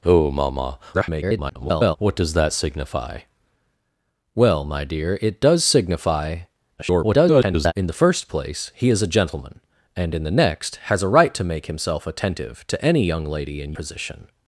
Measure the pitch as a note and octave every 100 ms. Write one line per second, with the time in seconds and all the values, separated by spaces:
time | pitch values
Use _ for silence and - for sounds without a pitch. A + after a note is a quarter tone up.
0 | F2 F2 D2 C#2 C#2 C2+ C2 C2+ - -
1 | - D#2+ F2 G#2+ C#2 - B1+ D#2+ E2+ D#2
2 | G#2 - E2+ D#2+ D#2 - D#2 D2+ C#2+ D#2
3 | A#1 - - _ _ _ _ _ _ _
4 | _ _ _ - A#2+ D#2+ C#2+ C#2+ C#2+ D#2+
5 | E2 - G#2+ - C#3 E3+ - C#3 F2 E2+
6 | - D2+ D#2 E2 F2 _ _ _ - F2
7 | F#2+ A2 E3+ D3 G#2+ F2+ E2 G2 F2+ -
8 | F3 F3+ - D#2 C#2 D#2+ - - B2 G#2
9 | G2 G#2+ F2 D2+ C2 - _ _ _ -
10 | E2+ D#2+ D#2 A2 A#2+ D2 - - - G2+
11 | F#2+ C#3 E3 - F#2 D#2+ - D#2+ - D2+
12 | - - G2+ F2 A#1+ - - - A2+ E3
13 | F2+ D#2+ D2+ D2+ C#2+ D2 C#2+ D2 D#2 C#2+
14 | - - - _ _